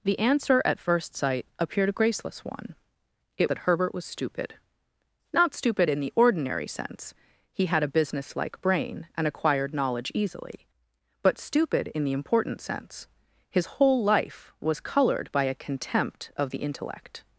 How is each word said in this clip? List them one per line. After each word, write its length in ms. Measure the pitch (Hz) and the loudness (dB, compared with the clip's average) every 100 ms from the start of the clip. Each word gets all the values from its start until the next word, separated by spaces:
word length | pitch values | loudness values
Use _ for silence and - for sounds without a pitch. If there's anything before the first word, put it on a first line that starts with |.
The 160 | 196 196 | 0 2
answer 440 | 226 285 - 254 | 2 2 4 4
at 140 | - - | 4 0
first 360 | - 175 - | 2 0 0
sight 300 | - 139 131 - - | -2 0 0 -4 -4
appeared 300 | 170 - 196 | -2 2 0
a 80 | - | 2
graceless 460 | 220 220 - - | 0 0 -8 -10
one 320 | - - - - _ _ _ _ _ - | -10 -10 -12 -16 _ _ _ _ _ 0
it 140 | 175 | 0
that 120 | 139 | 2
Herbert 340 | - 170 185 | 2 2 0
was 120 | - | -4
stupid. 500 | - - 131 - - - _ _ _ _ _ _ _ | -10 -8 -6 -6 -8 -10 _ _ _ _ _ _ _
Not 220 | - 349 | 2 2
stupid 380 | - 247 208 170 | 2 0 2 2
in 100 | 147 | 2
the 140 | 139 - | 0 4
ordinary 520 | 240 180 131 85 73 | 4 4 -2 -4 -4
sense 460 | - - - - - _ _ _ | -6 -8 -10 -18 -20 _ _ _
he 140 | - 180 | -2 2
had 180 | 165 | 2
a 40 | 147 | 2
business 480 | 160 151 143 - 135 | 2 2 -4 -6 -6
like 260 | - - | -6 -2
brain, 460 | 185 185 120 - 165 - | 0 2 0 -8 -10 -4
and 100 | 156 | -4
acquired 480 | - 156 139 135 | 0 0 2 0
knowledge 380 | 147 135 123 127 | -2 -2 -2 -4
easily 520 | 208 208 - - - _ _ _ _ _ _ | -2 -2 -4 -12 -14 _ _ _ _ _ _
but 160 | 190 - | 0 0
stupid 520 | - 294 320 151 - | -2 0 0 0 -2
in 140 | 151 | -4
the 80 | 143 | -2
important 480 | 135 - 226 - - | -2 0 0 0 -6
sense: 480 | - - - - - _ _ _ _ | -6 -8 -10 -18 -18 _ _ _ _
his 280 | 185 170 - | -2 -2 2
whole 240 | 269 262 | 4 4
life 480 | 202 202 - - - _ | 4 2 0 -12 -20 _
was 220 | 156 156 | -4 -2
coloured 500 | - 285 254 127 - | -2 2 2 2 -2
by 140 | 143 135 | 0 0
a 100 | 135 | -4
contempt 760 | - 135 - 220 147 _ - - | -6 -6 0 0 0 _ -10 -4
of 140 | 143 | -4
the 120 | 139 | -2
intellect. 640 | 147 139 - - - - _ | -4 -6 -8 -10 -14 -20 _